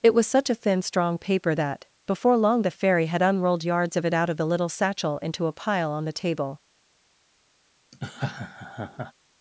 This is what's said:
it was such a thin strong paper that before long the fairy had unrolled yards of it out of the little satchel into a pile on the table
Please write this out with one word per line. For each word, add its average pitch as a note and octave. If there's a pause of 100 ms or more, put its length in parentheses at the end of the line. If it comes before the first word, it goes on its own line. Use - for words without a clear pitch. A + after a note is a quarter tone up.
it A3+
was A3
such C4+
a B3+
thin F#3+
strong F3
paper F#3
that D3 (220)
before B3
long A3
the F#3
fairy F3
had F3
unrolled F3+
yards F3
of F3
it E3+
out E3+
of D#3
the D#3+
little F3
satchel F#3
into E3
a D#3
pile F3
on D3+
the D#3
table D3 (2750)